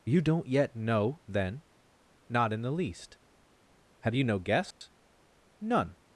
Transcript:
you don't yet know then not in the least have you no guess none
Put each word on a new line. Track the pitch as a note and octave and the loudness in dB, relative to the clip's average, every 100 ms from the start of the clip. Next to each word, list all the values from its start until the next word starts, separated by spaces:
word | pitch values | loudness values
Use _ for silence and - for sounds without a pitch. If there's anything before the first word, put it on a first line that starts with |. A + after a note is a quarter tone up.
you | A2+ E3 | 2 2
don't | D3+ E3 B2+ | 2 0 2
yet | C3 C3+ | 0 0
know | A2+ A2 A2+ G#2+ D#3 - | -2 0 2 2 -2 -4
then | G2+ F#2 C3 _ _ _ _ _ _ _ | -2 -2 -6 _ _ _ _ _ _ _
not | A#2+ A2+ | 0 0
in | A2 | 0
the | A#2+ | -4
least | D#3+ D3 F2 - - _ _ _ _ _ _ _ _ | -4 -4 -6 -18 -20 _ _ _ _ _ _ _ _
have | A2+ | -2
you | B2 | 0
no | B2+ G#2 | 0 0
guess | F2 B2 G3 - - _ _ _ _ _ _ _ | 0 0 -2 -14 -20 _ _ _ _ _ _ _
none | G#3+ A#3 F2 - _ | -2 0 0 -8 _